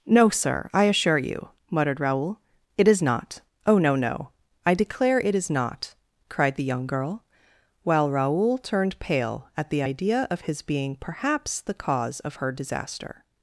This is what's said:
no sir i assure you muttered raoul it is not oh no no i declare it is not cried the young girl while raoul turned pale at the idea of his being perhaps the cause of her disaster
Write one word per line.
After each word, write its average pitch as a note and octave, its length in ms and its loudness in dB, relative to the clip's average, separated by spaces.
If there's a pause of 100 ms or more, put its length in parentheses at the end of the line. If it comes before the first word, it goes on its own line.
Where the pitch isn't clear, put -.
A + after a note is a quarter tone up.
no A3+ 240 8
sir - 440 -2
i G3+ 120 4
assure F#3 320 2
you - 320 -6 (200)
muttered D3 300 0
raoul C#3 400 -2 (380)
it G3 100 6
is G#3 140 6
not B2 400 -2 (240)
oh G#3 120 6
no D3 180 4
no B2+ 360 -4 (340)
i F3 80 4
declare B3+ 460 2
it G3+ 160 0
is F#3 140 -2
not B2+ 460 -4 (340)
cried C#3 260 0
the C#3+ 80 -4
young B2+ 240 -4
girl C#3 360 -4 (600)
while D#3 280 2
raoul D#3 460 2
turned F#3+ 420 -2
pale B2 560 -2
at D3+ 140 -6
the D3 140 0
idea F#3 500 -2
of F3 120 -4
his D3+ 200 -6
being C#3 340 -4
perhaps - 640 -6
the - 140 -6
cause B2+ 460 -4
of - 160 -8
her C3 160 -4
disaster - 720 -10 (180)